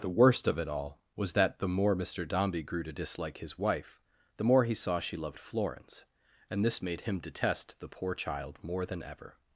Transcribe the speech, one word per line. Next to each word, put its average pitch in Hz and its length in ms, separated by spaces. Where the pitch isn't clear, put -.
The 95 80
worst 117 380
of 80 100
it 80 100
all 73 320
was 98 180
that - 260
the 98 80
more 98 260
Mister 90 320
Dombey 90 380
grew 85 180
to 78 100
dislike 80 460
his - 220
wife 90 400
the 107 60
more 123 200
he 117 100
saw 90 260
she - 160
loved 78 220
Florence, - 680
and 101 160
this 113 160
made 87 200
him 98 180
detest - 600
the 80 80
poor 92 280
child 71 480
more 90 200
than 90 200
ever. - 340